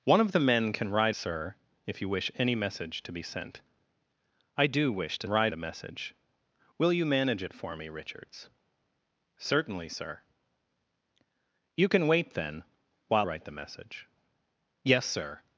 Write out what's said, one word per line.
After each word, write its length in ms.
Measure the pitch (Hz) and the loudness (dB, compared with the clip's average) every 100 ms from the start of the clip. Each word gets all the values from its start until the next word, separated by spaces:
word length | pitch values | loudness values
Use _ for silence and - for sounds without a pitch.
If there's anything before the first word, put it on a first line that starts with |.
"One 180 | - 185 | 6 6
of 100 | 214 | 6
the 80 | 180 | 4
men 340 | 135 120 110 | 4 4 2
can 160 | 107 107 | -2 0
ride 260 | 104 110 | 2 2
sir, 420 | 104 95 80 80 - _ _ | 0 -4 -4 -6 -10 _ _
if 160 | - - | -10 -6
you 80 | 98 | -2
wish 220 | 95 - - | -2 -4 -2
any 180 | 123 | 0
message 480 | 117 101 - 82 - | 0 -2 -4 -8 -8
to 100 | - | -10
be 120 | 85 | -10
sent." 360 | - 92 - - _ _ _ _ _ _ _ _ _ - | -8 -10 -10 -16 _ _ _ _ _ _ _ _ _ 0
"I 120 | 143 | 2
do 240 | 135 147 | 2 0
wish 260 | 98 78 - | 0 -4 -6
to 100 | 98 | 0
ride 260 | 107 110 | 2 2
a 120 | 80 | 0
message; 500 | 82 - - 104 - _ _ _ _ _ _ _ | -8 -8 -12 -12 -12 _ _ _ _ _ _ _
will 160 | 170 | 2
you 140 | 175 160 | 2 2
manage 340 | 135 135 104 | 2 2 0
it 140 | 92 | -4
for 200 | - 90 | -8 -10
me, 140 | 80 78 | -8 -10
Richards?" 600 | 78 - - - - - _ _ _ _ _ _ _ _ | -10 -12 -16 -18 -18 -20 _ _ _ _ _ _ _ _
"Certainly, 540 | _ - 143 151 92 80 | _ 0 0 0 -6 -8
sir." 320 | - 80 78 _ _ _ _ _ _ _ _ _ _ _ _ _ _ _ | -10 -10 -10 _ _ _ _ _ _ _ _ _ _ _ _ _ _ _
"You 140 | - 185 | 0 4
can 180 | 196 156 | 4 6
wait, 280 | 165 165 | 4 2
then, 300 | - 78 76 - _ _ _ _ | -6 -6 -8 -14 _ _ _ _
while 200 | 110 | 2
write 240 | 98 78 | 2 -4
the 60 | - | -8
message." 560 | 73 73 - - - - _ _ _ _ _ _ _ | -12 -12 -14 -16 -16 -18 _ _ _ _ _ _ _
"Yes, 220 | 135 127 | 2 2
sir." 380 | - - 73 73 _ | 2 -6 -8 -12 _